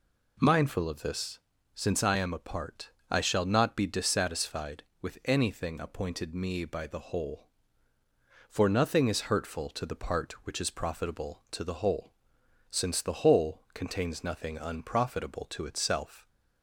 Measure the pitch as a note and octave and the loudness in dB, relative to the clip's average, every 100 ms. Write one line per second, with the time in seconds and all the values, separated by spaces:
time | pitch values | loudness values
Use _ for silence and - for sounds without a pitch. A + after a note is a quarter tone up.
0 | _ _ _ - - E3 C#3 - D#2+ D2+ | _ _ _ 2 4 6 4 0 -4 -4
1 | D#2+ - - - _ _ _ - G#2 F#2 | -4 -4 -8 -12 _ _ _ -2 0 2
2 | A2 F#2+ F2+ E2 - F2+ - - - _ | 2 2 0 -4 -6 -8 -8 -12 -20 _
3 | _ F2+ - F#2+ F2+ G#2+ A#2 - F#2+ F2+ | _ 0 2 0 4 4 4 2 0 0
4 | - G#2 F2+ E2 - D#2+ D2 D2+ _ _ | 0 2 0 -2 -4 -4 -6 -10 _ _
5 | F2+ - - C#3 A2+ - F2 D#2+ E2+ - | -10 -6 0 2 2 0 -6 -6 -10 -6
6 | F#2+ E2+ E2+ E2+ F#2 F2+ E2 D#2+ D#2 E2 | -6 -4 -6 -4 -2 -4 -4 -6 -8 -10
7 | - F2 D2 C2+ _ _ _ _ _ _ | -6 -4 -4 -8 _ _ _ _ _ _
8 | _ _ _ - - - G2+ G#2+ D#3 E3+ | _ _ _ -20 -8 4 6 6 4 4
9 | B2 G2+ - G2+ - - C#2+ - E2+ D#2+ | 4 2 0 0 0 -8 -8 -6 -6 -6
10 | - E2+ D2 - - - F2+ - E2+ E2+ | -2 -2 -2 -10 -10 -4 -6 -2 -6 -2
11 | E2+ D#2 D2+ - _ - F2 E2+ G#2 E2 | -6 -4 -8 -10 _ -8 -6 0 2 2
12 | - _ _ _ _ _ _ - F#2 E2 | -4 _ _ _ _ _ _ -2 -2 -2
13 | - E2+ D#3 A#2 D#2 - _ - - - | -4 4 6 6 4 -6 _ -8 -4 -2
14 | F2 D#2 F2 F2+ D#2+ D#2 D#2+ E2 - A2+ | -2 -2 -6 -4 -6 -6 -6 -8 0 0
15 | B2 - D2+ - - - D2 - - D2+ | 2 -2 -6 -8 -10 -6 -6 -4 0 0
16 | - - _ _ _ _ | -2 -16 _ _ _ _